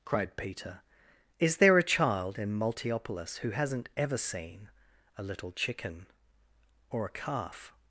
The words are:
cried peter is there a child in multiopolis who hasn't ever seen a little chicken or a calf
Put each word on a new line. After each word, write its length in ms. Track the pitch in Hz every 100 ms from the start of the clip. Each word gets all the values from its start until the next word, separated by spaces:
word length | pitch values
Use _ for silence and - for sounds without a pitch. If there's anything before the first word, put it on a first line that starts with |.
cried 320 | - 110 92 -
peter 440 | 98 92 - 92 _ _ - _ _ _
is 180 | 165 160
there 200 | 196 180
a 60 |
child 560 | 170 - 143 98 92 101
in 180 | 104 104
multiopolis 800 | 110 - 117 113 - 90 85 -
who 140 | 120
hasn't 380 | 107 143 131 -
ever 220 | - 143 127
seen 520 | - 90 82 92 107 _ _ _ _
a 80 | -
little 280 | 98 92 90
chicken 560 | - - 120 92 82 95 _ _ _ _ _ _ _ _
or 160 | 117
a 40 | 98
calf 640 | - - 139 85 - - _ _